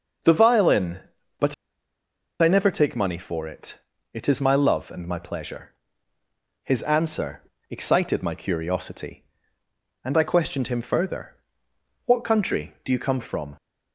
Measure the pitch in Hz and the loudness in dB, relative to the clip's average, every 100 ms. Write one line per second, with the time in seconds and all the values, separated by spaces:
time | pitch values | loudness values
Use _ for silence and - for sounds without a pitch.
0 | _ _ - 160 226 240 175 113 90 87 | _ _ 2 6 6 6 4 4 0 -6
1 | - _ _ _ 143 - _ _ _ _ | -14 _ _ _ -2 -2 _ _ _ _
2 | _ _ _ _ 165 196 196 - 147 120 | _ _ _ _ 2 4 2 2 0 2
3 | 98 85 - 82 80 69 - - _ _ | -2 -2 -6 -6 -6 -10 -12 -14 _ _
4 | _ - - 139 135 139 139 80 - 90 | _ -4 0 2 2 2 2 0 -4 -10
5 | 87 87 - 85 78 - - _ _ _ | -6 -6 -6 -8 -8 -12 -16 _ _ _
6 | _ _ _ _ _ _ - 135 - 151 | _ _ _ _ _ _ -2 -2 2 0
7 | 165 - 73 73 _ _ _ 117 - 175 | 0 -2 -4 -8 _ _ _ 0 2 2
8 | - 101 87 82 - 82 82 90 - - | 2 -2 -2 -4 -4 -2 0 -2 -2 -8
9 | 73 - _ _ _ _ _ _ _ _ | -10 -14 _ _ _ _ _ _ _ _
10 | 127 156 151 175 151 143 123 120 - 131 | -2 0 2 0 0 -4 -4 -4 -2 -2
11 | 190 - - _ _ _ _ _ _ _ | -2 -6 -10 _ _ _ _ _ _ _
12 | - 240 247 220 - 80 78 _ - 127 | 0 0 4 0 2 -4 -4 _ -2 -2
13 | - 131 - 87 73 71 _ _ _ | 0 -2 -2 -6 -6 -12 _ _ _